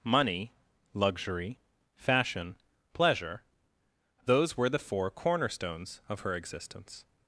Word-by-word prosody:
Money, 115 -5 +3 0.4
luxury, 100 +3 -1 0.4
fashion, 115 -9 +1 0.4
pleasure: - - +2 0.8
those 140 +6 +5
were 125 0 +2
the 145 - +1
four 95 -7 -3
cornerstones 90 - -2
of 105 -2 -6
her 95 -2 -2
existence. 85 -2 -11
100 Hz, 100 wpm, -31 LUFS, 90-130 Hz, 0.8 s, those